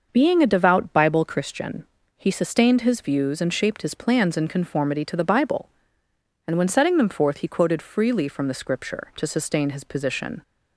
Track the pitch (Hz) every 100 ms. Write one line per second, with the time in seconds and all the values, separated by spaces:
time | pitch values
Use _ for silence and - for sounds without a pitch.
0 | _ 240 311 359 269 190 180 185 - 156
1 | 156 160 160 - - - - - - _
2 | _ _ 196 - 175 - 240 247 240 240
3 | - 139 139 147 175 - 208 - 156 -
4 | - 247 185 160 156 185 170 156 143 147
5 | 151 175 165 220 302 - - _ _ _
6 | _ _ _ _ - 170 180 - 320 349
7 | 214 - 147 143 165 - 170 160 - -
8 | 226 233 143 - 139 127 - 131 - -
9 | - - 156 160 - 156 143 139 - 139
10 | 135 - - - _ _ _